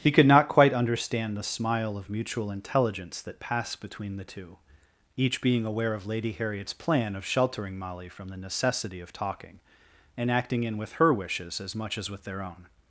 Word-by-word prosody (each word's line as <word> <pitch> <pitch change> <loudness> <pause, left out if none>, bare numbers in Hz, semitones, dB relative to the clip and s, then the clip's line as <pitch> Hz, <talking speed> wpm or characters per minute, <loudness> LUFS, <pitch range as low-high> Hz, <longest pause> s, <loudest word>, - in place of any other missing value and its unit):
He 150 - +5
could 150 0 +9
not 145 +2 +9
quite 140 -3 +8
understand 115 -3 -1
the 105 - -7
smile 115 -2 -1
of 100 -1 -10
mutual 110 0 -4
intelligence 100 -2 -1
that - - -13
passed 120 -1 -4
between 100 -2 -9
the 95 - -9
two, 95 -3 -15 0.6
each 130 0 +1
being 125 -3 +3
aware 110 +1 -1
of 105 -2 -8
Lady 110 +1 -3
Harriet's 105 -3 -5
plan 120 -12 0
of 95 - -9
sheltering 105 -5 0
Molly 90 -1 -10
from 95 +1 -13
the 95 - -12
necessity 100 +1 -2
of 90 - -15
talking, - - -7 0.6
and 120 0 0
acting 125 0 +1
in 110 -2 -3
with 110 +1 -8
her 165 -1 +6
wishes 90 - -4
as 95 +1 -7
much 110 -1 -4
as 100 - -5
with 100 -1 -11
their 100 -1 -7
own. 90 -1 -12
110 Hz, 195 wpm, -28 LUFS, 95-120 Hz, 0.6 s, could